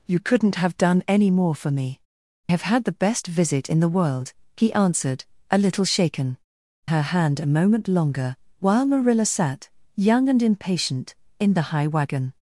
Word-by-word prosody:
"You 175 -2 0
couldn't 215 -1 +2
have 180 -1 -1
done 180 0 +3
any 200 0 +4
more 180 -4 +2
for 145 +2 -5
me. 135 -1 -4 0.5
have 175 -2 0
had 235 +6 +1
the - - -2
best 195 +7 -1
visit 165 -6 -1
in 160 +1 +2
the 170 - +3
world," 145 -8 -2 0.2
he 225 -1 +1
answered, 160 -9 0 0.3
a 195 - +4
little 195 -1 +1
shaken, 145 -9 0 0.5
her 155 0 0
hand 155 -2 0
a 155 - -5
moment 200 +9 +2
longer, 135 -8 -1 0.2
while 200 +7 +2
Marilla 245 -5 +2
sat, 165 -9 -1 0.3
young 230 +6 +3
and 250 -3 +3
impatient, 175 - -1 0.2
in 205 -1 +3
the 170 -3 +1
high 150 0 0
wagon. 145 -4 -3
175 Hz, 175 wpm, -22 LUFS, 150-200 Hz, 0.5 s, any